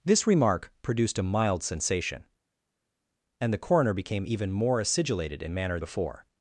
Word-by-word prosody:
This 210 +5 +5
remark 115 - +3
produced 115 -3 0
a - - +1
mild 95 -2 +1
sensation, 85 +2 -2 1.1
and 115 -3 0
the - - -1
Coroner 150 - +3
became 95 +1 -4
even 105 -4 -3
more 115 +3 +1
acidulated 105 - 0
in 80 +2 -7
manner 90 -2 -2
before. 80 - -6
105 Hz, 150 wpm, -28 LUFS, 95-120 Hz, 1.1 s, This